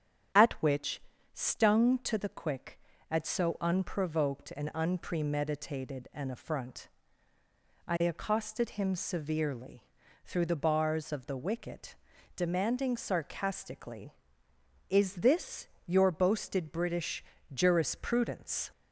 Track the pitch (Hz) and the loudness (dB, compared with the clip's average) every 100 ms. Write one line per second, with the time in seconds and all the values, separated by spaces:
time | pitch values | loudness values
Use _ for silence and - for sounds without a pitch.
0 | _ _ _ 196 233 - 156 143 - - | _ _ _ 6 6 6 2 2 -2 -10
1 | - _ _ - - - 214 214 240 254 | -14 _ _ -8 -8 2 4 6 4 2
2 | - 214 196 - 160 135 - - - _ | 0 -4 -4 -6 -6 -6 -10 -20 -20 _
3 | _ 160 - - 170 170 170 180 185 - | _ -2 -2 0 0 0 0 0 0 -2
4 | 185 156 143 139 - - 147 160 165 180 | 0 2 0 -2 -10 -6 -6 -2 0 -2
5 | - 165 151 147 147 147 - 139 127 135 | -2 -2 0 0 0 -4 -4 -6 -6 -8
6 | - 139 139 127 - 147 123 - - _ | -10 -6 -6 -6 -4 -4 -4 -12 -18 _
7 | _ _ _ _ _ _ _ _ - 170 | _ _ _ _ _ _ _ _ -6 0
8 | 170 165 - 214 - - 233 - 190 185 | 0 0 0 0 0 -4 -2 0 -2 -2
9 | - 170 147 156 151 123 123 - _ _ | -2 -4 -2 0 0 -2 -10 -16 _ _
10 | _ _ - 180 170 160 156 156 156 160 | _ _ -4 -2 0 2 2 2 2 -2
11 | 151 143 127 131 151 226 - - - - | -4 -8 -6 -6 -4 -4 -6 -12 -16 -20
12 | _ - - - 170 180 208 247 269 240 | _ -20 -20 -4 0 0 0 0 0 -2
13 | - 180 147 - 196 - - - - 113 | 0 -2 -2 -4 -4 -4 -12 -12 -10 -12
14 | 104 _ _ _ _ _ _ - _ 196 | -12 _ _ _ _ _ _ -20 _ 2
15 | 196 180 220 339 - - - - - 185 | 4 2 4 4 0 -14 -16 -18 2 4
16 | 190 160 185 214 - 185 160 165 175 175 | 4 4 2 2 0 -4 -2 -4 -2 -2
17 | - - - - - 127 180 175 151 - | -4 -8 -12 -20 -12 2 4 4 2 -4
18 | - 240 226 123 - - - _ _ | 0 0 0 -4 -8 -8 -8 _ _